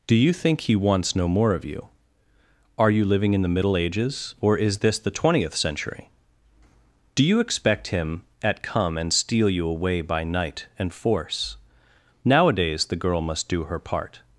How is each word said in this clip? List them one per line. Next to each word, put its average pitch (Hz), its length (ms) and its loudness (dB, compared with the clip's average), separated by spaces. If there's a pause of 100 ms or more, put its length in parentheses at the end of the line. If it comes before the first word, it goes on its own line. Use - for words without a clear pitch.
Do 113 80 6
you 135 180 4
think 160 280 0
he 113 140 2
wants 98 400 2
no 90 120 2
more 101 260 2
of 76 100 -4
you? 73 240 -10 (880)
Are 110 140 4
you 107 140 2
living 101 280 2
in 98 80 2
the 92 60 0
Middle 92 300 2
Ages, 101 640 -4
or 104 160 4
is 101 220 0
this 110 200 0
the 101 120 -4
Twentieth 147 440 0
century? - 540 -6 (1040)
Do 131 80 4
you 196 160 4
expect - 480 0
him 82 360 -2 (180)
at - 220 -2
come 87 340 -2
and 82 160 -2
steal 110 360 2
you 87 180 -2
away 85 340 -2
by 80 220 -4
night 82 440 -4 (120)
and 92 140 -4
force? - 680 -4 (680)
Nowadays 113 600 2
the 90 100 -4
girl 87 240 0
must 80 280 -4
do 85 160 -2
her 78 160 -6
part. - 400 -8 (180)